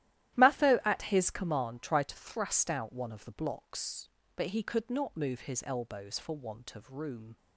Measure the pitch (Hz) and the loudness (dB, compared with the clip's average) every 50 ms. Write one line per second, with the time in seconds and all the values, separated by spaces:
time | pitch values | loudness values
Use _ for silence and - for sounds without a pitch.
0 | _ _ _ _ _ _ _ - 254 269 285 - 302 277 254 - - 214 - - | _ _ _ _ _ _ _ 8 8 8 8 6 6 6 6 6 4 0 0 0
1 | - - 208 190 180 - - - 190 170 156 139 123 117 120 120 - - 160 147 | 0 4 4 4 4 4 0 -2 -2 0 0 0 0 -2 -6 -10 -4 2 2 2
2 | 139 - - - - - - 233 202 - - - - - 156 135 113 107 - 123 | 2 0 -8 -14 -16 -10 -6 -6 -2 0 2 0 2 2 -2 -4 -4 -6 -6 -6
3 | 123 113 110 104 - - 104 - 160 147 120 - _ _ - - - - - - | -6 -6 -8 -10 -12 -14 -8 -4 -4 -4 -4 -4 _ _ -6 -4 -2 -2 -4 -6
4 | - _ _ _ _ _ _ - 170 165 190 226 247 - - 226 226 - 240 277 | -8 _ _ _ _ _ _ -4 -4 0 0 -2 -2 0 0 -2 0 0 -2 -2
5 | 285 - - 165 151 135 127 - - - 131 - - - 135 123 117 - 110 101 | -2 -2 -2 -2 -2 -2 -2 -4 -6 -6 -6 -6 -4 -4 -4 -4 -4 -6 -8 -10
6 | 101 101 - - - - 160 147 127 113 107 113 120 - - 104 - - 131 139 | -8 -8 -8 -8 -6 -6 -8 -6 -6 -10 -10 -10 -14 -14 -14 -14 -14 -12 -10 -8
7 | 156 151 127 113 110 110 113 _ _ _ _ | -6 -6 -6 -8 -10 -16 -18 _ _ _ _